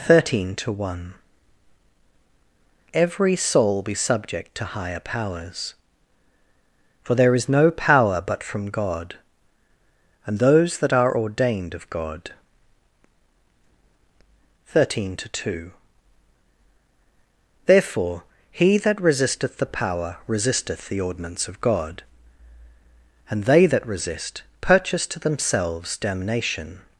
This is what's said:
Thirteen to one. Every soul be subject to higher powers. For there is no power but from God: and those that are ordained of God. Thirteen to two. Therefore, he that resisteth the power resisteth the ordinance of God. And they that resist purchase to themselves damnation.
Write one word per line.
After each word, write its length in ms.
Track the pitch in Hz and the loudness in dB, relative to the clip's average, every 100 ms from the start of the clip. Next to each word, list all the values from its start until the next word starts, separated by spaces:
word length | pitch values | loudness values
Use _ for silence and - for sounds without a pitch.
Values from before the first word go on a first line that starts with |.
Thirteen 520 | - 165 - 113 92 | 8 6 6 -4 -4
to 160 | 95 - | -6 -8
one. 420 | 101 98 87 87 - _ _ _ _ _ _ _ _ _ _ _ _ _ _ _ _ _ | -6 -6 -8 -12 -18 _ _ _ _ _ _ _ _ _ _ _ _ _ _ _ _ _
Every 420 | 160 175 - 190 185 | 2 2 2 0 2
soul 460 | - 156 107 98 | 2 4 4 0
be 120 | 98 | -4
subject 600 | 101 - 113 - 85 - | -6 0 -2 -2 -10 -10
to 100 | - | -10
higher 360 | 110 104 87 87 | -8 -8 -8 -8
powers. 760 | - 120 104 85 85 - - - _ _ _ _ _ _ _ _ _ _ _ _ | -8 -6 -6 -8 -10 -10 -12 -14 _ _ _ _ _ _ _ _ _ _ _ _
For 120 | - | -2
there 200 | 123 123 | 4 4
is 140 | 123 123 | 4 2
no 220 | 139 160 | 4 4
power 520 | 165 - 143 110 87 98 | 2 4 6 6 0 -4
but 160 | 101 | -6
from 280 | - 107 101 | -6 -8 -6
God: 460 | 104 101 82 85 - _ _ _ _ _ _ _ _ _ _ - | -6 -4 -6 -8 -18 _ _ _ _ _ _ _ _ _ _ -8
and 120 | 104 | 2
those 400 | 127 156 170 - | 6 6 4 -2
that 160 | 143 | 0
are 200 | 131 123 | 2 2
ordained 600 | 120 107 107 127 104 87 | 0 -4 -2 -2 -2 -8
of 160 | 87 - | -12 -10
God. 400 | 85 80 78 - - _ _ _ _ _ _ _ _ _ _ _ _ _ _ _ _ _ _ _ _ _ _ _ | -8 -8 -10 -16 -20 _ _ _ _ _ _ _ _ _ _ _ _ _ _ _ _ _ _ _ _ _ _ _
Thirteen 480 | 160 139 - 95 92 | 2 2 -2 -6 -8
to 100 | - | -10
two. 440 | - 110 85 85 _ _ _ _ _ _ _ _ _ _ _ _ _ _ _ _ _ _ _ - | -8 -6 -8 -10 _ _ _ _ _ _ _ _ _ _ _ _ _ _ _ _ _ _ _ 4
Therefore, 580 | 190 - - 87 87 - _ _ | 6 4 -4 -4 -6 -14 _ _
he 280 | - 175 202 | 2 4 4
that 220 | 214 208 | 2 2
resisteth 580 | 175 135 131 - 131 - | 2 4 0 0 -6 -4
the 80 | 135 | -6
power 500 | - 107 87 85 87 - | -2 -4 -4 -6 -10 -6
resisteth 640 | 110 120 127 - 85 - | -2 0 -2 -6 -10 -6
the 140 | 98 | -4
ordinance 460 | 90 85 85 87 - | -4 -6 -10 -8 -10
of 120 | 92 | -2
God. 420 | 123 98 80 87 - _ - _ - - - _ _ _ _ _ - | 0 0 -2 -10 -20 _ -20 _ -20 -20 -20 _ _ _ _ _ -8
And 140 | 107 | -4
they 220 | 101 151 180 | 4 6 6
that 200 | 123 113 | 2 -2
resist 560 | 95 87 80 - - - _ | -6 -6 -8 -12 -14 -20 _
purchase 440 | - 185 190 175 - | 4 4 4 -6 -6
to 120 | 170 | -4
themselves 760 | 156 147 - 107 87 82 85 - | -2 -2 -2 -2 -2 -6 -10 -6
damnation. 880 | 98 92 95 117 - - 82 92 - | -4 -4 -2 -4 -4 -8 -12 -16 -20